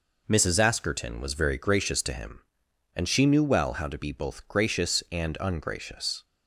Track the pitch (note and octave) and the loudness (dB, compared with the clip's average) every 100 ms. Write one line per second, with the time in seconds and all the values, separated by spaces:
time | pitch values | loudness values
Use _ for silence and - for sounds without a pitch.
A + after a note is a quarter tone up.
0 | _ _ - G#2+ F#2 F2 A2 A#2 E2 C#2 | _ _ 2 4 4 4 4 2 -4 -6
1 | A#1+ A#1 C#2 C#2 D2+ C2 - G2+ - C#2 | -6 -8 -8 0 0 2 2 2 2 -2
2 | - A#1 G#1+ - _ _ _ _ _ - | -4 -8 -10 -16 _ _ _ _ _ -6
3 | F2 - C#3 D3 D3 G#2+ C#2 - D2 C#2+ | -2 4 4 4 4 2 2 -4 -6 -6
4 | D2 C#2 C#2+ - - G2+ A2 - F2 - | -8 -6 -8 -8 -2 0 2 0 0 -2
5 | - E2+ E2 D2+ F#2+ E2+ B1 G#1 - - | -2 -4 -4 -2 -2 -2 -6 -8 -12 -8
6 | - - _ _ | -8 -8 _ _